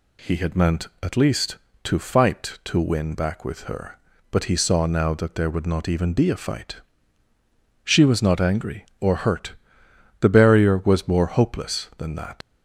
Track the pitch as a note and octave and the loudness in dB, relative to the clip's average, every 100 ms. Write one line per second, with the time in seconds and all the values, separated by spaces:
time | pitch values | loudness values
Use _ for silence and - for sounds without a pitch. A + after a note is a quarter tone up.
0 | _ _ - E2+ F2 F2+ F2 D#2+ - _ | _ _ -6 -4 -2 2 2 0 -6 _
1 | F2+ B2 C#3+ B2 - - _ _ - E2+ | -6 2 2 2 -6 -10 _ _ -4 -4
2 | - B2+ A#2+ - - - - F2 E2 D#2+ | 0 2 2 0 -12 -14 -4 -2 0 -4
3 | D#2 D#2+ D#2 D2+ - - - - - - | -4 -6 -6 -6 -10 -10 -10 -12 -12 -20
4 | _ _ _ G2 - F2 - F2 E2 E2 | _ _ _ -4 0 -2 2 2 2 0
5 | D#2+ D#2 E2 - D#2+ E2 E2+ E2 F#2 E2+ | 0 -2 -6 -4 -4 -2 -4 -4 -4 -2
6 | F2 E2+ F3 G2+ - A1+ - - _ _ | 0 0 0 -2 -8 -12 -14 -20 _ _
7 | _ _ _ _ _ _ _ _ - - | _ _ _ _ _ _ _ _ 0 4
8 | C#3+ A2+ G2+ F2+ F2+ G#2 A#2+ A2+ _ _ | 4 4 2 2 2 0 -6 -12 _ _
9 | G2 F2+ A#2 E2 - - _ _ _ _ | -2 0 -2 -4 -8 -18 _ _ _ _
10 | _ _ G#2+ G#2+ A2+ A2 G#2 F#2+ G2+ F#2+ | _ _ 4 6 8 6 4 2 2 2
11 | - F2+ E2+ - A#2 - - - - - | 2 0 2 0 0 -2 -8 -10 -10 -12
12 | D#2+ D2+ - - - _ | -10 -10 -12 -16 -20 _